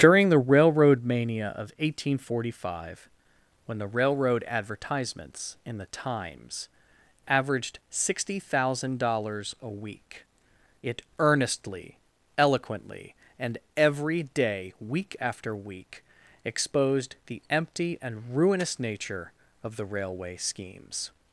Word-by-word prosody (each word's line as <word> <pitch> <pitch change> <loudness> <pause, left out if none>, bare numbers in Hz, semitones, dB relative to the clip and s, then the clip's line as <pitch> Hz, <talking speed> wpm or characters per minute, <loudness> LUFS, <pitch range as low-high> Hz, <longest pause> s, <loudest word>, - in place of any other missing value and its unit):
During 190 +5 +11
the 155 -4 +8
railroad 140 -1 +8
mania 115 -4 -1
of 110 -1 -10
eighteen 150 -2 -1
forty 120 -2 -5
five, 85 -3 -8 0.6
when 115 - -6
the 105 - -5
railroad 125 +2 +2
advertisements 115 +3 -5
in 120 -2 -9
"The 95 - -11
Times" - - -7 0.6
averaged 135 -2 +1
sixty 195 0 0
thousand 130 -5 0
dollars 110 -4 -2
a 120 - -11
week, 105 -1 -13 0.6
it 120 0 -5 0.2
earnestly, 150 -6 +2 0.4
eloquently, 140 -3 +1 0.2
and 120 -2 -4 0.2
every 150 +2 +3
day, 100 -9 -1
week 160 - -5
after 115 -2 -4
week, 100 -3 -13 0.4
exposed 135 -2 +1
the 120 -3 -11
empty 165 +2 0
and 120 -5 -8
ruinous 180 +4 +3
nature 105 -6 -6 0.3
of 110 -1 -8
the 105 - -6
railway 95 -3 -7
schemes. 95 0 -5
125 Hz, 115 wpm, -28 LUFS, 105-145 Hz, 0.6 s, During